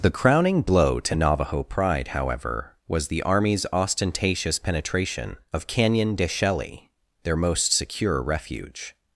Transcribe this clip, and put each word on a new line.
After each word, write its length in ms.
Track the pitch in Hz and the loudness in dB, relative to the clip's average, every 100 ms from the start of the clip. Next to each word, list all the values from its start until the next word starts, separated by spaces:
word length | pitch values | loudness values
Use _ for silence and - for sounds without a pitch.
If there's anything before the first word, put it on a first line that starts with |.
The 80 | - | 2
crowning 540 | - 127 151 185 185 | 4 4 4 4 2
blow 360 | - 92 71 62 | 4 4 4 2
to 140 | - | -2
Navajo 480 | 80 78 73 73 73 | 2 2 2 0 -4
pride, 460 | 67 - 95 73 65 | -4 -2 0 0 -2
however, 680 | 71 65 60 58 57 - _ - | -4 -4 -4 -6 -8 -10 _ -6
was 200 | 82 73 | -4 -2
the 140 | 80 | -4
Army's 460 | - 98 104 101 - | 2 2 4 0 0
ostentatious 880 | 92 95 - 95 - 95 90 82 78 | -2 0 0 -2 0 0 0 -2 -2
penetration 800 | - 82 - 92 92 - 104 95 _ | -2 -2 -2 -2 -2 -6 -8 -12 _
of 140 | 82 - | -8 -2
Canyon 480 | - 113 113 107 | 2 4 4 2
de 120 | 98 85 | 0 -2
Chelly, 640 | - 98 87 - - _ _ _ _ | 0 0 0 -6 -12 _ _ _ _
their 140 | 85 | -2
most 360 | 80 87 85 - | 0 2 0 2
secure 480 | - - - 107 71 | 0 -2 -4 -2 -2
refuge. 760 | 64 78 - 55 - - - _ _ | -2 -4 -6 -12 -10 -14 -16 _ _